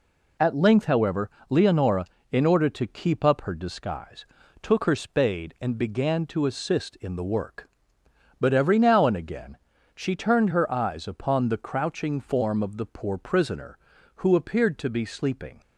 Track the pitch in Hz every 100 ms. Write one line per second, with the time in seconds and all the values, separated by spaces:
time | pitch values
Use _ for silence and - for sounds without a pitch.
0 | _ _ _ _ 147 139 190 220 - 127
1 | 104 95 101 _ - 139 202 160 131 113
2 | 104 _ _ 127 151 175 151 - 117 -
3 | 175 151 147 143 - 82 90 - 98 71
4 | - - - _ _ - - 220 - 143
5 | - - 123 90 82 - 123 113 120 104
6 | 143 165 160 160 143 - - 180 - -
7 | 98 90 90 107 - - - _ _ _
8 | _ _ _ _ 131 131 143 220 233 220
9 | 139 95 78 67 64 71 _ _ _ -
10 | - 185 - 233 214 170 160 127 107 80
11 | - 90 - 135 123 110 - 131 156 -
12 | 156 143 - 131 110 107 104 104 110 -
13 | 104 98 - 185 156 78 65 - _ _
14 | _ - 190 175 - 220 233 147 135 117
15 | 110 - 139 127 - 120 _